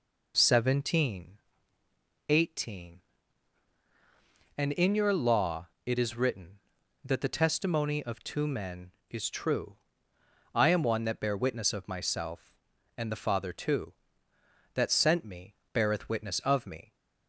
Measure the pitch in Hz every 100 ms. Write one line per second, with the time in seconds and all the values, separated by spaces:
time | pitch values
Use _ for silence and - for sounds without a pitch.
0 | _ _ _ - - 120 123 139 - 165
1 | 143 95 85 101 _ _ _ _ _ _
2 | _ _ - 156 165 - - 95 87 87
3 | _ _ _ _ _ _ _ _ _ _
4 | _ _ _ _ _ - 143 147 185 208
5 | 208 190 120 113 90 82 85 _ - 123
6 | 117 113 127 101 87 101 _ _ _ _
7 | 127 131 135 - 160 - 185 160 147 147
8 | - 110 - 147 151 123 95 90 90 _
9 | _ 113 - - 160 127 85 - _ _
10 | _ _ _ _ _ 117 143 175 131 113
11 | 113 110 107 101 120 113 104 101 95 92
12 | - - 82 85 _ _ _ _ _ -
13 | 113 107 - 98 92 - - 139 - _
14 | _ _ _ _ _ _ _ - 120 -
15 | 156 175 107 87 98 _ _ 117 107 104
16 | - 110 107 - 135 139 101 80 - _
17 | _ _